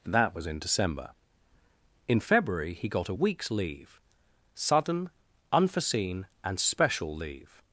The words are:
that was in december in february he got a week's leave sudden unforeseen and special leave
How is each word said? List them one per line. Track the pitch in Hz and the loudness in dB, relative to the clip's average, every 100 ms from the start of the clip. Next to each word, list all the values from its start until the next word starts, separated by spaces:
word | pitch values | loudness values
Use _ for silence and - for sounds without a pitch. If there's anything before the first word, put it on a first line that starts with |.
that | - 107 107 | 2 2 2
was | 87 80 | 0 -6
in | 78 | -6
december | - - 95 71 - _ _ _ _ _ _ _ _ _ - | -2 0 0 -2 -10 _ _ _ _ _ _ _ _ _ 0
in | 113 | 0
february | - 226 151 87 78 | 4 4 4 -4 -4
he | 87 110 | -6 -4
got | 92 87 | -2 -2
a | |
week's | 98 202 185 - | 0 -2 -2 -4
leave | 107 90 69 - - _ _ _ _ _ | -2 -2 -6 -18 -20 _ _ _ _ _
sudden | - - 151 156 170 180 _ _ _ _ | -8 2 2 2 -4 -6 _ _ _ _
unforeseen | 160 185 175 - 113 95 92 95 _ | 4 4 2 -2 -2 -2 -6 -10 _
and | 92 95 | -6 -2
special | - - 156 - 80 | -2 2 2 2 -6
leave | 76 80 67 - - _ | -6 -8 -10 -18 -20 _